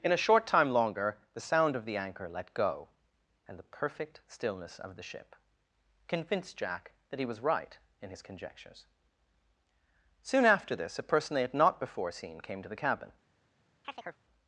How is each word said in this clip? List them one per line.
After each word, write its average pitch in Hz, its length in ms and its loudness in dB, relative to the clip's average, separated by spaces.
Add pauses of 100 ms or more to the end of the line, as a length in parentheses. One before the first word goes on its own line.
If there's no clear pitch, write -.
In 175 80 4
a 175 60 4
short 220 300 6
time 151 240 6
longer, 104 480 2 (160)
the 117 120 -10
sound 160 280 4
of 113 100 -6
the 110 100 -4
anchor 95 320 -6
let 87 280 -10
go, 76 340 0 (580)
and 90 120 -14
the - 180 -20
perfect - 500 -6
stillness 95 520 -8
of 95 160 -12
the 92 80 -16
ship, - 320 -16 (720)
convinced 175 500 -4
Jack 90 360 -6 (180)
that 135 80 -8
he 135 60 -2
was 117 140 -6
right 131 380 -2 (240)
in 101 80 -12
his 92 140 -14
conjectures. - 640 -14 (1400)
Soon 262 220 4
after 208 300 6
this - 220 -4
a 135 60 -6
person 151 320 2
they 135 60 4
had 127 120 -2
not 156 260 6
before 101 320 -4
seen 80 300 -12
came 98 220 -10
to 92 60 -12
the 104 60 -8
cabin. 135 360 -2 (1400)